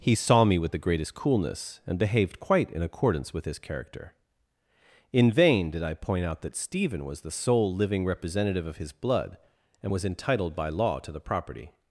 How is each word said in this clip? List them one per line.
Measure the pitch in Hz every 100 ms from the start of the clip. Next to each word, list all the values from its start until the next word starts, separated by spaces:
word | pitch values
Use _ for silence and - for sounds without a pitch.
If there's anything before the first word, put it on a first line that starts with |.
He | -
saw | 110 - 120
me | 110 90
with | 82
the | 82
greatest | 90 82 78
coolness | - 147 120 73 50 - -
and | - 90
behaved | 104 113 95 -
quite | - 190 -
in | 82
accordance | 85 - 127 78 65
with | 80
his | 78 71
character. | - 73 60 - 87 _ _ _ _ _ _ _ _ _ _
In | 127 120
vain | 113 175 110 82
did | 82
I | 82
point | 80 - 92
out | 87 78
that | 80
Stephen | - - 185 190 87
was | 69 73
the | 80
sole | - - 120 101
living | 92 101 101
representative | 92 90 85 95 104 92
of | 82 76
his | 78
blood, | - 120 113 50 92 _ _ _ _
and | 104
was | 98
entitled | 95 90 - 123 87
by | 78 78
law | 80 113 69
to | -
the | 73
property. | - 95 - 58 - _ _